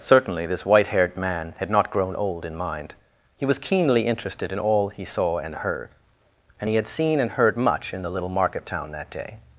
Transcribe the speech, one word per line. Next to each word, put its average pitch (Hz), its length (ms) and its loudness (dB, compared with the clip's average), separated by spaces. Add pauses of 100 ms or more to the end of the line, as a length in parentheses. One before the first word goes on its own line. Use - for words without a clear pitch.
Certainly 92 460 4
this 87 180 -2
white 101 220 6
haired 92 280 2
man 87 420 -4
had 90 120 -6
not 104 220 2
grown 95 240 0
old 87 280 -4
in 80 120 -8
mind; 78 400 -8 (420)
he - 80 -4
was 135 140 2
keenly 135 480 2
interested 107 440 -4
in 98 60 -4
all 104 320 0
he 95 160 -12
saw 87 320 -2
and 78 180 -6
heard, 71 340 -6 (720)
and 107 100 -2
he 110 80 0
had 110 120 0
seen 156 320 0
and 117 120 0
heard 113 260 2
much 117 340 0
in 95 100 -6
the 87 80 -4
little 90 200 -4
market 92 340 0
town 76 280 -6
that 76 180 -10
day. - 300 -10 (180)